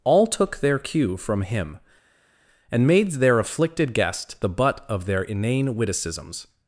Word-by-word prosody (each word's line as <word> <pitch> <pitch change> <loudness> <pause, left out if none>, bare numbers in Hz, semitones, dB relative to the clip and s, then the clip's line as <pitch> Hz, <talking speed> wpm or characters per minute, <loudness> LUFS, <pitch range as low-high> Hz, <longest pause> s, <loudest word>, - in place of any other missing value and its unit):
All 210 - +6
took 200 -3 -1
their 140 -1 +1
cue 135 - -2
from 100 +1 -3
him, 95 -7 -5 0.9
and 120 +2 +3
made 185 +4 +5
their 130 -4 +4
afflicted 160 +4 -1
guest - - -2
the - - 0
butt 130 +10 0
of 100 -5 -4
their 95 -1 -1
inane 120 +6 -2
witticisms. 95 -7 -4
120 Hz, 155 wpm, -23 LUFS, 100-145 Hz, 0.9 s, All